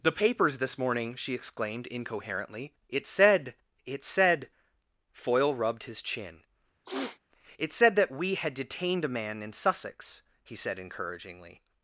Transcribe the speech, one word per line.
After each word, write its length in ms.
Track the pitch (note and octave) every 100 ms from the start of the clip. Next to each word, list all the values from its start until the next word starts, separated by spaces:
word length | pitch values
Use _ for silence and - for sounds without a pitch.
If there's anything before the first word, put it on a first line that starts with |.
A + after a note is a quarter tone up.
"The 80 | D#3+
papers 460 | - G#3+ A#3+ E3 C3+
this 200 | C3 -
morning!" 380 | B2+ A#2+ A#2
she 180 | B2+ -
exclaimed 540 | B2 - - G#2+ A#2 A#2+
incoherently. 880 | B2 A#2 A2 G#2 F#2+ - G#2+ C#3+ _ _
"It 160 | C3+
said 500 | - - G3+ F#3+ C3 - _ _
it 180 | - C#3
said" 460 | - - F#3 E3 - _ _ _ _ _ _
Foyle 420 | - - B2 C#3+
rubbed 300 | B2+ A2+ A2+
his 180 | - A2
chin. 420 | - B2 F#2+ E2 _ _ _ _ - C4+ C4 - _ _ - -
"It 160 | D#3
said 220 | - A#3
that 160 | G3+ F#3
we 240 | C3+ F#3
had 200 | F#3+ D#3+
detained 500 | C3 B2+ - F3+ F3+
a 40 | D3
man 340 | B2 G#2+ G#2+
in 100 | G#2+
Sussex," 720 | - F#3+ F3+ G2+ - - - _ _
he 120 | - A2+
said 220 | A2 F#2
encouragingly. 840 | F#2 - F2 F2 G2 F2 F2 F2 _ _